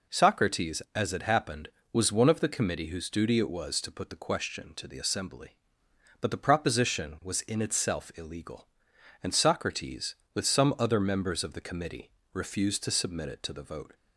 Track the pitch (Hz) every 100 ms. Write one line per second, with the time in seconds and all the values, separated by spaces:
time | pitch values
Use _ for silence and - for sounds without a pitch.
0 | _ - 180 214 98 - 85 76 - 107
1 | 98 90 - 110 - 76 - _ _ 117
2 | 104 104 131 160 160 - 98 82 82 87
3 | - 104 107 117 85 85 73 - - -
4 | 92 - - 98 - - 78 76 82 65
5 | - 101 92 64 - _ _ _ _ _
6 | - _ 110 101 - 151 151 117 120 -
7 | 76 76 92 90 - 110 107 - - 78
8 | - - 80 85 - 64 _ _ _ _
9 | - - 90 - 151 170 95 - 65 -
10 | - - _ 107 - - 139 - 117 110
11 | 98 98 92 85 90 - - 87 85 -
12 | - _ _ 95 92 - 101 98 - -
13 | 92 85 73 - - 76 71 76 - -
14 | _